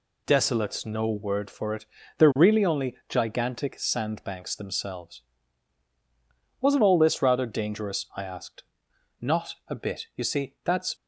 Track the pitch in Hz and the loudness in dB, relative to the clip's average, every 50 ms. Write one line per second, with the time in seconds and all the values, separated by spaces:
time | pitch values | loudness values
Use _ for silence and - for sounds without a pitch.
0 | _ _ _ _ _ - 143 135 - - 127 113 107 101 - - - 110 107 110 | _ _ _ _ _ 2 2 2 4 0 0 0 -2 -2 -4 -8 -8 -6 -4 -2
1 | 110 110 110 104 104 101 98 101 101 - - - 107 107 107 110 - _ _ - | 0 0 -2 -2 -2 -2 -2 -2 -4 -6 -8 -6 -4 -4 -4 -6 -8 _ _ -20
2 | - - _ _ 156 151 135 131 165 208 214 220 202 180 156 143 135 127 - _ | -20 -20 _ _ 6 6 8 8 6 6 6 4 2 2 0 0 -2 -4 -6 _
3 | _ _ - 127 113 113 - 123 120 127 127 - - 131 - - - - - 120 | _ _ 0 0 0 0 -2 -2 -2 -2 -4 -4 -6 -6 -6 -6 -6 -4 -4 -2
4 | 110 107 110 - _ 107 95 90 90 - - - 104 98 - - - 101 92 90 | -2 -4 -6 -6 _ -8 -8 -8 -8 -12 -10 -8 -8 -8 -6 -6 -6 -6 -8 -8
5 | 87 85 - - _ _ _ _ _ _ _ _ _ _ _ _ _ _ _ _ | -12 _ -20 -20 _ _ _ _ _ _ _ _ _ _ _ _ _ _ _ _
6 | _ _ _ _ _ _ _ _ _ _ _ _ 247 277 277 285 220 196 185 165 | _ _ _ _ _ _ _ _ _ _ _ _ 0 2 4 4 6 6 6 6
7 | 156 160 - - 151 131 127 123 131 117 104 113 107 107 104 - 107 101 95 - | 6 4 4 2 2 2 2 2 0 -2 -2 -2 -2 -2 -4 -4 -6 -6 -6 -8
8 | - _ - - 98 95 92 92 - - _ - _ _ _ _ _ _ _ _ | -10 _ -10 -10 -8 -8 -8 -10 -12 -16 _ -20 _ _ _ _ _ _ _ _
9 | _ _ _ _ 117 127 156 170 160 - - _ _ _ 143 117 - 110 92 - | _ _ _ _ -2 -2 -2 -2 -2 -6 -18 _ _ _ -10 -6 -6 -6 -6 -6
10 | - _ _ - 120 - - 143 139 - _ _ _ - 180 185 - - - _ | -12 _ _ -8 -6 -2 -2 -4 -4 -4 _ _ _ -2 -2 -2 -2 -8 -10 _
11 | _ | _